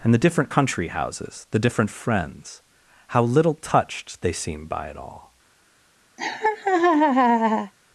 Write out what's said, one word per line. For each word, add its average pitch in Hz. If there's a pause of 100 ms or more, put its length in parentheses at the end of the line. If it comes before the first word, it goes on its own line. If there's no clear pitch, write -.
And 120
the 117
different 165
country 123
houses, -
the 113
different 110
friends, 85 (460)
how 120
little 151
touched -
they 87
seem 78
by 78
it 76
all! - (2500)